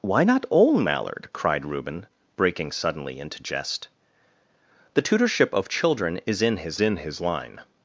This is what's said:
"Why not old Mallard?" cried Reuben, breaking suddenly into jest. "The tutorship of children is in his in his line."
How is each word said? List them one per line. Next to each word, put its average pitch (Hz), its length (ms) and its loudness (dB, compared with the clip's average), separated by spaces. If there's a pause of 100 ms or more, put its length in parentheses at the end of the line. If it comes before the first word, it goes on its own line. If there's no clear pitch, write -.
"Why 104 200 4
not 254 260 4
old 220 320 6
Mallard?" 65 500 -2
cried 73 320 0
Reuben, 71 440 -6 (280)
breaking 87 360 0
suddenly 71 480 -4
into 73 200 -10
jest. - 480 -8 (1080)
"The - 80 4
tutorship 214 500 2
of - 160 -2
children 104 580 0
is 104 160 0
in 113 140 2
his 80 240 -8
in 107 140 4
his 76 260 -8
line." 69 400 -4 (240)